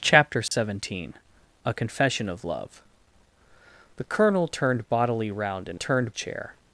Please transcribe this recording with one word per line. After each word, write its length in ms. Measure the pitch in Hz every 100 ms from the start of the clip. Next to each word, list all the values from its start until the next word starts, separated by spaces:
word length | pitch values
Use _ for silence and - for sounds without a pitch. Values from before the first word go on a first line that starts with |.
CHAPTER 380 | - 156 147 123
seventeen 720 | - - 107 101 - 95 78 - _ _ _ _
A 120 | 123
CONFESSION 520 | - 113 - 139 - 101
OF 160 | 87
LOVE 280 | 85 62 50 - _ _ _ _ _ _ _ - - - - -
The 60 |
Colonel 440 | - - 214 196 165
turned 420 | - 135 123 104
bodily 400 | 117 120 113 110
round 400 | 101 101 95 90
in 80 |
turned 420 | 87 - 127 117
chair. 440 | - - - - - _